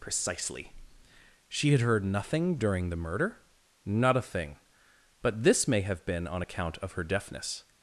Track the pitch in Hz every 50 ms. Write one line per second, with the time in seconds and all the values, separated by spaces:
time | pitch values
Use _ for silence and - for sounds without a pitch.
0 | - - - - - - 87 - - - - 62 - - - - - - - -
1 | - - - - - - - _ _ _ - - - 147 143 131 117 120 113 104
2 | 98 98 95 101 - - - 156 170 180 175 131 110 104 95 90 90 87 85 82
3 | 82 80 85 113 160 220 233 - - _ _ _ _ _ _ _ _ - 101 113
4 | 123 127 127 127 117 - - 92 80 71 71 - _ _ _ _ _ _ _ _
5 | _ _ _ _ - 123 104 110 117 175 247 - - - 123 104 92 101 95 82
6 | - - 87 85 87 76 85 90 87 - - - 87 82 80 - - 92 - -
7 | 85 80 95 98 - - 69 64 - - - - - _ _ _